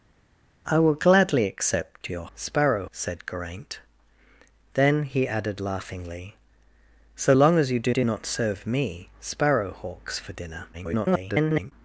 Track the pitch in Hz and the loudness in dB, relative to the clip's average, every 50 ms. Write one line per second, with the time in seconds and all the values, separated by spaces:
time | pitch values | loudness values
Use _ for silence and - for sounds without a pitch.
0 | _ _ _ _ _ _ _ _ _ _ _ _ _ - 156 160 165 160 147 151 | _ _ _ _ _ _ _ _ _ _ _ _ _ 0 2 4 6 4 4 4
1 | - 180 185 196 190 190 - 127 107 95 - - - - - 87 82 - _ _ | 6 6 8 8 6 4 2 2 2 0 -2 -4 -4 -2 -2 -2 -4 -6 _ _
2 | - - 90 87 85 - - - - - - 151 147 143 117 101 90 - - - | -10 -8 -8 -8 -8 -12 -14 -14 -14 -4 0 2 2 2 2 0 -4 -8 -10 -8
3 | - - 87 85 - - - 90 87 85 87 98 139 _ - - - _ _ _ | -6 -6 -6 -8 -10 -10 -8 -8 -8 -8 -10 -12 -14 _ -18 -18 -18 _ _ _
4 | _ _ _ _ _ _ _ _ - _ _ _ _ _ _ 131 139 143 147 151 | _ _ _ _ _ _ _ _ -20 _ _ _ _ _ _ 2 4 4 4 2
5 | 147 135 131 135 131 120 110 110 104 110 98 101 98 98 95 92 - - 95 90 | -2 -2 -2 -2 -2 0 -4 -4 -4 -4 -4 -4 -4 -4 -4 -6 -8 -10 -12 -10
6 | 87 85 85 87 90 101 - _ _ _ _ _ _ _ _ _ _ _ _ _ | -10 -10 -10 -12 -12 -14 -18 _ _ _ _ _ _ _ _ _ _ _ _ _
7 | _ _ _ - - - 135 135 139 156 175 165 147 131 127 120 117 127 120 131 | _ _ _ -2 4 4 6 6 6 6 6 4 2 2 0 0 0 0 2 2
8 | 127 117 110 - - - - - 120 107 98 90 - 104 120 139 143 101 85 87 | 2 0 0 -4 -6 -8 -4 -2 -2 -2 -2 -4 -4 -4 -2 -2 -2 -2 -6 -10
9 | 95 - - - - - - - 151 147 143 117 101 90 - - - 92 85 - | -16 -20 -20 -16 -12 -12 -4 0 2 2 2 2 0 -4 -8 -10 -10 -10 -10 -10
10 | - - - - - - 95 - 87 82 80 80 82 - - 85 90 - - 113 | -10 -10 -10 -8 -10 -10 -10 -10 -10 -10 -10 -12 -12 -12 -12 -10 -6 -2 -2 0
11 | 101 185 185 - 92 - 101 151 156 156 156 156 - - - - | 2 2 0 0 0 -2 0 0 2 2 0 -2 -2 -6 -16 -20